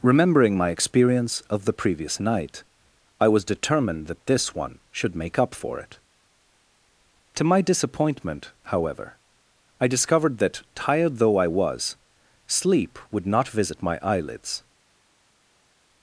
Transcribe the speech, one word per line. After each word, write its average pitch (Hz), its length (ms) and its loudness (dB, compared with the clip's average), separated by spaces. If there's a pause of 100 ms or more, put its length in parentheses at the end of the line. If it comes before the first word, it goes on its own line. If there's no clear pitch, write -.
Remembering 131 540 6
my 90 140 0
experience 123 680 0
of 104 240 -6
the 110 120 0
previous 80 420 -4
night, 101 440 -4 (560)
I 110 80 6
was 107 180 4
determined 101 640 -2
that 82 180 -12
this - 300 0
one 67 240 -8 (100)
should - 260 -6
make 82 220 -4
up 123 160 0
for 60 260 -8
it. - 200 -18 (1400)
To - 80 -2
my 180 180 4
disappointment, 151 880 -2 (120)
however, 80 560 -4 (600)
I 127 60 2
discovered 135 540 2
that, - 240 0 (100)
tired 147 460 0
though 110 180 4
I 90 100 4
was, 82 500 -2 (500)
sleep 175 500 0 (140)
would 95 160 -4
not 113 200 2
visit 98 360 -4
my 85 180 -2
eyelids. 85 640 -6 (1400)